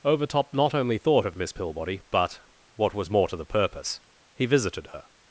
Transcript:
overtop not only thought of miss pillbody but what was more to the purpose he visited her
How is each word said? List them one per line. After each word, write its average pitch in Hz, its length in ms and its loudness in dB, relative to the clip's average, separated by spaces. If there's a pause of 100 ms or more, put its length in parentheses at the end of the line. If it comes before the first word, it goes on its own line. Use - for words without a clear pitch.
overtop 147 500 0
not 143 200 2
only 123 240 0
thought 135 280 4
of 90 100 -4
miss 90 180 -6
pillbody 85 580 -6
but 90 300 0 (360)
what 107 180 0
was 95 160 -4
more 98 180 4
to - 80 -6
the 80 100 -10
purpose - 540 -2 (340)
he 131 120 -2
visited 113 480 0
her 73 120 -16 (260)